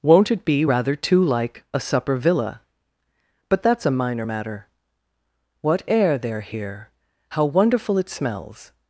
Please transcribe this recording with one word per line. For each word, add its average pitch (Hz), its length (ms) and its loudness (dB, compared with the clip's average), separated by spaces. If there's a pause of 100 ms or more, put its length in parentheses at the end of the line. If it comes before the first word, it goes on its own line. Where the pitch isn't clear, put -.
"Won't 175 280 6
it 214 140 -2
be 147 200 0
rather 135 320 0
too 185 280 2
like 120 500 -2
a 135 80 -2
supper 131 360 -2
villa?... 127 440 -2 (880)
But 190 140 -2
that's 233 220 0
a 151 60 2
minor 123 340 -2
matter. 110 460 -8 (920)
What 160 280 -2
air 196 300 2
there 113 220 -6
here! 104 500 -10 (400)
How 156 140 -2
wonderful 202 540 2
it 190 120 -4
smells. - 600 -8 (180)